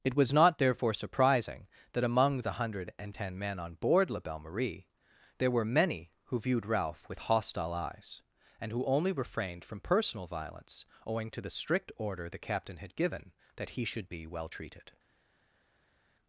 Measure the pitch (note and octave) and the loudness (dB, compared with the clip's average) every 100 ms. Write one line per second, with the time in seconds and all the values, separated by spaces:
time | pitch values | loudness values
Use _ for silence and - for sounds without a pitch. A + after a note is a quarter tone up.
0 | - C3 B2 C#3+ F3 E3 C3 A#2+ A#2 G#2 | 2 4 4 8 6 8 2 4 0 0
1 | G2+ - C3 C3 - C2 - - _ B2 | -4 4 6 6 0 -10 -16 -20 _ 0
2 | A#2+ B2 C#3 C3+ A2 F#2 A#2 G2+ F2+ - | 2 4 4 2 -2 -2 -2 -2 -6 -8
3 | G#2 G2+ G2 F#2 G2+ F#2+ E2+ E2+ A#2 F3 | -12 -6 -6 -4 -4 -4 -8 -2 4 6
4 | F3+ G2 E2+ D#2 D#2 F#2+ B2 F2 - _ | 4 -2 -4 -8 -6 -2 -2 -4 -16 _
5 | _ _ _ _ B2+ A#2+ A2 C3 F3+ F2 | _ _ _ _ 2 2 4 4 4 0
6 | E2 _ _ B2 B2+ B2 G2+ G#2+ D#2+ E2+ | -8 _ _ -2 2 0 2 0 0 -6
7 | - F#2 - A2+ - - E2+ E2+ D#2+ - | -12 -10 2 2 2 -4 -2 -2 -4 -8
8 | - - _ _ _ _ A2 A#2 B2 C#3 | -14 -14 _ _ _ _ -4 -2 2 2
9 | F#3 D#3 A#2+ - F#2+ F2 - G#2 - G3 | 2 -2 -4 -4 -4 -8 -10 -12 2 2
10 | - A2 F2+ E2+ D#2 F2 - - - - | 2 -6 -6 -6 -8 -12 -16 -18 -18 -14
11 | - A2+ A2 - F#2+ - - F3+ - - | -4 -4 -4 -8 -6 -6 0 -2 -2 -6
12 | G#2+ F2+ E2+ F#2+ - G2+ - E2+ F#2+ - | -6 -4 -8 -10 -4 -4 -4 -12 -12 -2
13 | E3+ - - _ _ - G2+ - A#2 A2+ | -2 -2 -12 _ _ -10 -8 -4 -4 -4
14 | F#2+ E2+ D#2+ E2 D#2+ - D#2 - - _ | -8 -10 -8 -6 -6 -8 -12 -12 -20 _
15 | _ _ _ _ _ _ _ _ _ _ | _ _ _ _ _ _ _ _ _ _
16 | _ _ | _ _